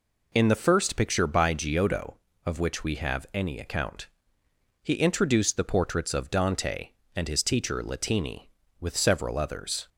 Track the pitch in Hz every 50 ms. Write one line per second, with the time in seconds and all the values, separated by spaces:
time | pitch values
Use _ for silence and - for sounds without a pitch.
0 | _ _ _ _ _ _ _ 113 113 110 107 - - 170 175 196 - - - -
1 | 110 - - - 90 76 78 87 82 82 82 76 76 76 73 85 95 95 - -
2 | - - - _ _ _ _ _ _ - 82 78 85 80 - - - 80 76 -
3 | - 69 65 67 - - - 98 95 85 67 57 53 - - 87 65 50 50 -
4 | - _ _ _ _ _ _ _ _ _ _ _ _ _ _ _ _ - 151 -
5 | 156 175 175 - 208 143 123 110 101 - - - 90 - - 95 85 - - 85
6 | 80 - - 73 67 - - 95 92 95 92 - - - 50 50 - - _ _
7 | _ _ _ 90 85 - 76 - - - 135 120 - - 67 62 58 57 65 -
8 | - - 113 104 78 64 50 - - - _ _ _ _ _ _ 85 85 - -
9 | - - 95 80 69 60 58 71 76 - - 50 50 - - - - _ _